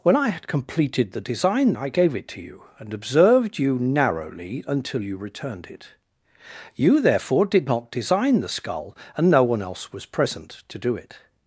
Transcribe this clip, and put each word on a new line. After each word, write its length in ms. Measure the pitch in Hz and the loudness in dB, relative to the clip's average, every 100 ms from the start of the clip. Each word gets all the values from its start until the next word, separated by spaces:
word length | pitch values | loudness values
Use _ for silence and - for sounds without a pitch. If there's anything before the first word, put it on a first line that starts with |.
When 120 | 170 | 4
I 140 | 262 269 | 4 2
had 180 | 175 - | -4 -4
completed 640 | 147 - - 143 - 104 | -4 -2 -2 0 0 -2
the 100 | 110 101 | -4 -6
design 480 | 117 185 226 269 113 | 0 0 2 2 0
I 120 | 139 | -2
gave 280 | 180 175 113 | 2 2 0
it 100 | - | -10
to 120 | - | -16
you, 240 | 76 - - _ | -16 -18 -20 _
and 120 | 110 | -12
observed 680 | 107 110 139 190 254 220 - | -10 0 4 6 6 2 -2
you 200 | 135 127 | 0 0
narrowly 840 | 127 143 127 80 80 85 90 131 - | 0 2 2 0 -6 -12 -10 -8 -4
until 340 | 143 127 127 | -4 -4 -6
you 160 | 98 95 | -6 -8
returned 500 | 101 - 139 98 - | -10 -10 -10 -10 -14
it. 240 | - - _ _ _ _ _ - - - | -20 -20 _ _ _ _ _ -20 -20 -16
You, 260 | - 143 302 | 0 4 6
therefore, 460 | 240 101 - 139 202 | 4 2 2 0 4
did 200 | 202 135 | 2 2
not 260 | 117 120 | -2 -2
design 480 | 123 107 190 269 226 | -8 0 2 4 2
the 80 | 95 | 0
skull, 480 | - - 82 90 - - - | -8 -6 -8 -8 -16 -12 0
and 140 | 175 | 4
no 140 | 147 | 6
one 180 | 123 113 | 4 0
else 300 | 92 92 - | -2 -10 -12
was 120 | 101 | -14
present 600 | - - 139 - 82 - _ | -8 -2 -2 -2 -14 -20 _
to 100 | 107 | -6
do 200 | 123 104 | -4 -4
it. 220 | - - _ _ | -8 -20 _ _